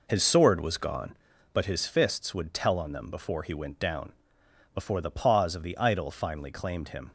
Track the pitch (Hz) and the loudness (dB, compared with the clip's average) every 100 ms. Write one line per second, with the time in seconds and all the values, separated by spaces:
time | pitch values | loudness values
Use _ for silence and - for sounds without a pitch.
0 | - 101 - 170 147 87 80 - 73 71 | 0 0 6 8 8 6 -2 -4 -4 -4
1 | - - _ _ _ 101 98 85 - 165 | -8 -14 _ _ _ -2 0 -2 0 2
2 | 127 - - 95 80 - 117 90 78 71 | 2 0 -6 -6 -6 0 0 0 -2 -8
3 | 55 85 - - - 78 73 69 90 76 | -8 -8 -4 -4 -4 -6 -8 -4 -4 -4
4 | - _ _ _ _ _ _ - - 95 | -10 _ _ _ _ _ _ -10 -4 -2
5 | 82 - 131 107 87 85 85 - 120 95 | -2 0 4 4 2 -4 -8 0 2 2
6 | 71 - 85 78 69 - 95 87 71 71 | -2 -4 -6 -6 -8 -8 -6 -6 -6 -10
7 | - | -10